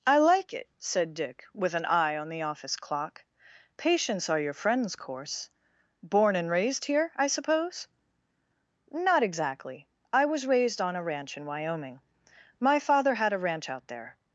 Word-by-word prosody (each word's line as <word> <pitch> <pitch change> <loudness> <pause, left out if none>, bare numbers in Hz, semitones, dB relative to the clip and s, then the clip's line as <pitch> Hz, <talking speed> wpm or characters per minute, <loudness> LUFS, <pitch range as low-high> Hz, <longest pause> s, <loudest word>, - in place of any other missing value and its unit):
"I 275 +2 +8
like 360 +6 +5
it," - - -8
said 170 -4 -1
Dick, 160 - -7
with 185 -6 -2
an 170 - -1
eye 155 -3 +3
on 150 +1 -7
the 165 0 -7
office 150 -3 -3
clock. 150 +1 -6 0.5
"Patients 280 - +1
are 160 -1 +2
your 145 -1 -2
friends, 215 - 0
course. 135 +2 -8 0.6
Born 205 0 +4
and 170 -1 -2
raised 205 +11 +1
here, 300 +3 +1
I 275 - +3
suppose?" 315 +5 -1 1.0
"Not 340 -4 +4
exactly. 145 -6 -5 0.2
I 265 +3 +6
was 295 -3 -1
raised 245 -5 +3
on 180 -1 -1
a 175 - -4
ranch 145 -5 -6
in 145 - -11
Wyoming. 145 -3 -6 0.6
My 275 +3 +5
father 280 -2 +4
had 220 -2 +1
a 200 - 0
ranch 165 -5 -3
out 130 0 -9
there." 120 -1 -13
185 Hz, 165 wpm, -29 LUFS, -, 1.0 s, I